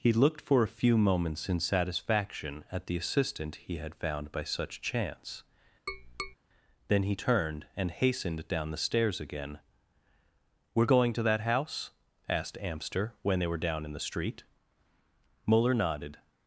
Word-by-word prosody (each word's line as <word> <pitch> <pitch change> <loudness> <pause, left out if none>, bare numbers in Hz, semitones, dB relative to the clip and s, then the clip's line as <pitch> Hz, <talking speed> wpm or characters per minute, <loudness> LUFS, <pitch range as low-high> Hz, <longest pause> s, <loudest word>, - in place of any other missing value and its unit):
He 120 - +6
looked 145 +6 +5
for 130 -4 +5
a 110 0 -2
few 120 +1 +5
moments 90 -5 +2
in 90 -2 +1
satisfaction 90 -3 0
at 90 0 -5
the 85 - -1
assistant 85 - -1
he 90 - -7
had 80 0 -8
found 75 -2 -4
by - - -3
such - - -4
chance, - - -3 1.5
then 100 -1 +4
he 100 +1 +1
turned 80 -8 +1
and 95 -3 -1
hastened 85 -7 0
down 80 -1 -2
the 80 0 -1
stairs 115 -5 +2
again. 75 -1 -8 1.1
"We're 115 0 +6
going 120 -1 +6
to 115 - -1
that 110 -1 +4
house?" 120 +7 -1 0.4
asked - - -2
Amster 95 +8 -3
when 95 -2 +2
they 85 - +1
were 85 0 -3
down 80 -2 -1
in 75 - -8
the 75 - -3
street. - - -4 1.0
Muller 115 +3 +6
nodded. 75 -9 -1
90 Hz, 155 wpm, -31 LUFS, 80-115 Hz, 1.5 s, He